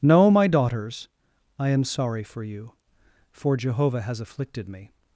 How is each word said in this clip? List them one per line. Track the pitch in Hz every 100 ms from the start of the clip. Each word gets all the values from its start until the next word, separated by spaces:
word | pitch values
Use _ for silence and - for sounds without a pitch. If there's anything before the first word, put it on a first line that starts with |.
No, | 143 170 202
my | 202 202
daughters! | 160 123 120 107 - - _ _ _ _ -
I | 139
am | 135
sorry | 135 - 123 113
for | 104 117
you, | 107 104 113 _ _ _ _ _ _
for | _ 143
Jehovah | 135 127 117 147 123
has | 104 113
afflicted | 117 - 135 - 98
me." | 95 101 _ _